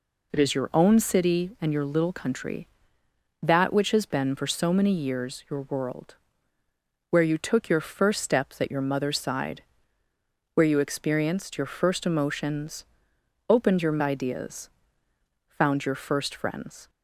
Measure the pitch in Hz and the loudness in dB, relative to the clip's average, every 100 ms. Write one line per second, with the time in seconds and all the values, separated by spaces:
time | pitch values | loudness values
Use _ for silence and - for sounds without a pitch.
0 | _ _ _ 147 139 139 123 160 185 220 | _ _ _ 2 2 2 0 4 6 6
1 | - 190 175 175 180 240 160 147 143 151 | 4 2 2 0 -2 -4 -2 -2 0 0
2 | 170 - - - - - - _ _ _ | 0 -2 -6 -6 -8 -8 -12 _ _ _
3 | _ _ _ _ 160 170 185 208 196 220 | _ _ _ _ 2 4 4 2 2 0
4 | 202 143 135 135 139 - 170 185 202 185 | 0 -2 0 -2 -4 -2 0 2 2 0
5 | 135 127 123 - - 143 135 139 127 - | -2 -4 -6 -10 -8 -8 -4 -6 -4 -8
6 | - - _ _ _ _ _ _ _ _ | -16 -20 _ _ _ _ _ _ _ _
7 | _ 170 160 160 - 226 - 160 - - | _ 2 4 0 0 0 2 -2 -2 0
8 | 196 208 - 135 135 - - 139 135 139 | 0 0 0 0 0 -6 -4 -2 -2 -2
9 | 143 147 - 131 147 156 _ _ _ _ | -2 -4 -4 -4 -6 -10 _ _ _ _
10 | _ _ _ _ _ - 160 147 143 - | _ _ _ _ _ 2 4 4 0 -2
11 | 151 151 151 185 - - 139 - 175 180 | 0 0 0 -2 -6 -6 -6 0 0 0
12 | 185 160 143 - 147 147 151 - - _ | -2 0 0 -2 -4 -6 -8 -14 -18 _
13 | _ _ _ _ - 240 240 185 160 151 | _ _ _ _ 2 4 4 2 2 0
14 | 143 139 127 101 - - - _ _ _ | -2 -2 -4 -4 -10 -12 -18 _ _ _
15 | _ _ _ _ _ _ 147 139 139 135 | _ _ _ _ _ _ 0 2 -2 -6
16 | - 143 - - - - - - - _ | -2 -2 -2 -6 -8 -6 -14 -18 -20 _